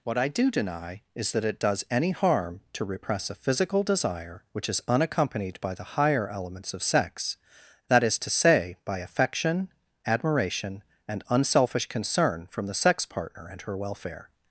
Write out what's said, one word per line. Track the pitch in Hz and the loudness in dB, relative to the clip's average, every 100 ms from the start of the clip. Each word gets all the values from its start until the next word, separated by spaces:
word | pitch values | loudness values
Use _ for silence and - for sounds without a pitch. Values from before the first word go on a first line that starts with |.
What | - 117 | 0 0
I | 139 | 0
do | 147 262 | 2 2
deny | 185 101 85 85 98 _ | 2 -2 -4 -8 -10 _
is | - 110 | -6 -2
that | 113 | 0
it | 107 - | 0 0
does | 107 101 - | 0 0 0
any | 123 170 | 0 0
harm | - 185 135 85 90 _ | 2 2 2 0 -10 _
to | - | -8
repress | 98 95 - 101 - | -6 -4 -4 -4 -4
a | |
physical | - - 131 185 196 | -4 -2 0 2 2
desire | 202 196 110 87 85 85 _ | 2 0 0 -4 -8 -14 _
which | 107 - | -6 -4
is | 98 - | -4 2
unaccompanied | 123 160 - 143 113 95 - | 2 2 0 0 0 -4 -4
by | 95 | -6
the | 92 | -6
higher | 95 - 147 139 101 | -6 2 2 2 0
elements | 104 90 92 - | -4 -6 -8 -10
of | 90 | -6
sex; | - 147 85 - - - _ - - _ _ | 2 2 2 -6 -8 -8 _ -20 -20 _ _
that | 123 | 4
is | 117 - | 4 0
to | - | -4
say, | - 170 139 87 90 | 4 6 6 2 -8
by | - 95 | -6 -6
affection, | 87 - 131 - 160 170 190 _ _ _ - | -4 0 0 2 0 0 -4 _ _ _ -2
admiration, | 113 160 147 92 - 101 98 _ _ - | 0 2 0 0 -2 -6 -8 _ _ -8
and | 104 - | -8 2
unselfish | 123 135 147 127 123 | 2 4 4 4 0
concern | - 120 101 - 151 82 82 | -4 -4 -2 2 0 0 -8
from | - | -6
the | 101 | -6
sex | 98 185 170 | 2 2 2
partner | - - 85 - 82 | -4 -6 -8 -10 -12
and | 90 | -10
her | - 98 | -8 -6
welfare. | 101 101 90 78 - _ _ | -6 -6 -8 -10 -16 _ _